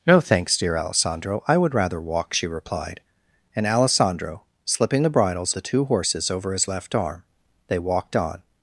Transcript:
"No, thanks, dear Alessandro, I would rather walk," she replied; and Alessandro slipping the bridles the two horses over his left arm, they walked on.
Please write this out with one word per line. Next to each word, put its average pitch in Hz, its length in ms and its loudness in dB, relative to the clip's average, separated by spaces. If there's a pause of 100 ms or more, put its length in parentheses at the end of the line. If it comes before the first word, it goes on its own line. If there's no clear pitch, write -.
"No, 180 120 10
thanks, 90 380 2
dear 85 200 0
Alessandro, 85 680 -2
I 160 100 4
would 175 160 2
rather 92 280 0
walk," 82 320 -4
she - 140 -2
replied; 82 540 -8 (540)
and 107 120 0
Alessandro 98 760 2 (220)
slipping 135 380 0
the 160 60 2
bridles 92 440 0
the 95 80 -4
two 135 240 0
horses 92 440 -2
over 92 240 -4
his 92 140 -2
left 95 280 -6
arm, 85 280 -2 (460)
they 92 100 0
walked 92 380 -2
on. 85 260 -2 (200)